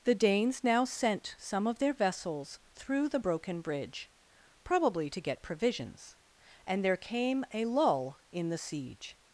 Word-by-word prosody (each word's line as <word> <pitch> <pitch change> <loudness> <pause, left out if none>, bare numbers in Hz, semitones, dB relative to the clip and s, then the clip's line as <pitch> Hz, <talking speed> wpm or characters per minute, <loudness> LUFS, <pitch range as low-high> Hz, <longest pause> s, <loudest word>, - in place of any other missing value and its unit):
The 245 -1 +5
Danes 225 +5 +4
now 240 0 +6
sent 240 -5 -1
some 200 +2 -2
of 235 0 0
their 280 +3 +2
vessels 180 - -2
through 275 +2 -1
the 285 - 0
broken 175 -5 -2
bridge, 145 -4 -6 0.5
probably 260 - +2
to 145 +6 -7
get - - -4
provisions, 230 +9 -3 0.5
and 190 +1 0
there 190 -1 +4
came 245 +7 -1
a 220 +1 -1
lull 150 - +2
in 175 -1 -3
the 165 - -2
siege. 150 -4 -8
205 Hz, 155 wpm, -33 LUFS, 170-250 Hz, 0.5 s, now